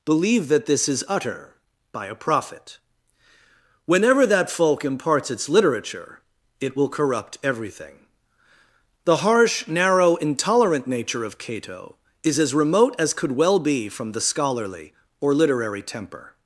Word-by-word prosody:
Believe 180 +5 +1
that 150 +1 +2
this 145 0 +1
is 135 -1 -1
utter 465 - -6 0.4
by - - -9
a - - -11
prophet: - - -4 1.1
whenever 245 +10 +5
that 205 -6 +2
folk 155 -4 +1
imparts 145 +1 -1
its - - -5
literature, - - 0 0.4
it 135 -1 -6
will 140 -1 0
corrupt 140 -5 -3
everything." 115 -8 -6 1.1
The 165 -2 +4
harsh, 225 +5 +3
narrow, 180 +1 +4
intolerant 165 - +1
nature 120 -1 -4
of 105 -3 -10
Cato - - -12 0.3
is 155 -1 +1
as 150 -4 +1
remote 170 - +3
as 160 -1 +1
could - - -4
well 165 +9 +3
be 140 - -2
from 110 +2 -9
the 115 +1 -7
scholarly 110 - -3 0.3
or 145 0 +1
literary 125 -9 0
temper. - - -13
150 Hz, 140 wpm, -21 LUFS, 130-185 Hz, 1.1 s, whenever